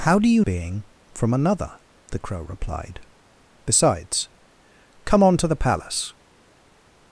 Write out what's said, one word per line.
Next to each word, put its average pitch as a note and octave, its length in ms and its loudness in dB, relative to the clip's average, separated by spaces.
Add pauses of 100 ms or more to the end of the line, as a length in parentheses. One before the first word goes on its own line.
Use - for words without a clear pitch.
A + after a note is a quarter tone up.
'How E3+ 160 4
do G#3+ 100 4
you A3+ 160 4
being F2+ 460 -2 (260)
from A#2 220 0
another?' D#3+ 460 -2 (320)
the - 60 -6
Crow F2+ 220 -8
replied. E2 640 -8 (640)
'Besides... - 640 0 (760)
Come G3+ 180 4
on F#3 140 6
to E3+ 100 0
the D#3 80 0
Palace.' - 600 -2 (1000)